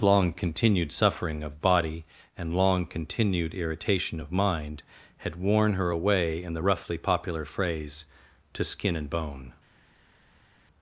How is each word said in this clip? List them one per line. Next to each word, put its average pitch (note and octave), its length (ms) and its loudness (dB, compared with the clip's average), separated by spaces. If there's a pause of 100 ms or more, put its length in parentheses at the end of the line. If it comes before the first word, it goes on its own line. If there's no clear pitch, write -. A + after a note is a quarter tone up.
Long G2 320 4
continued F2 580 0
suffering E2 520 0
of D2+ 180 -10
body E2 440 2 (300)
and E2 200 -4
long F#2 320 2
continued E2+ 640 -2
irritation E2+ 680 -2
of C#2+ 140 -8
mind E2 500 0 (360)
had D#2+ 180 -6
worn G#2 380 4
her F#2 160 0
away F2 520 2
in F2 120 -6
the E2 100 -2
roughly F2+ 380 0
popular F2 480 -2
phrase D#2+ 580 -4 (480)
to - 100 -2
skin F2+ 320 0
and D2+ 140 -4
bone. D2 460 -4 (1300)